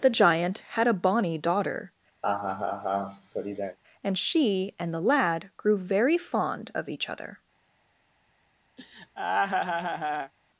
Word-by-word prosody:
The 265 Hz, -, +7 dB
giant 175 Hz, -4 st, +4 dB
had 230 Hz, +1 st, +2 dB
a 235 Hz, -, +5 dB
bonny 185 Hz, -2 st, +2 dB
daughter, 175 Hz, +6 st, -1 dB, 2.1 s
and 195 Hz, -1 st, -1 dB
she 200 Hz, -, +3 dB
and 170 Hz, -1 st, -4 dB
the 165 Hz, -, -3 dB
lad 195 Hz, -, +3 dB
grew 210 Hz, 0 st, +3 dB
very 210 Hz, -, +3 dB
fond 345 Hz, -, -3 dB
of -, -, -3 dB
each -, -, -3 dB
other. -, -, -10 dB
195 Hz, 95 wpm, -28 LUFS, 175-235 Hz, 2.1 s, The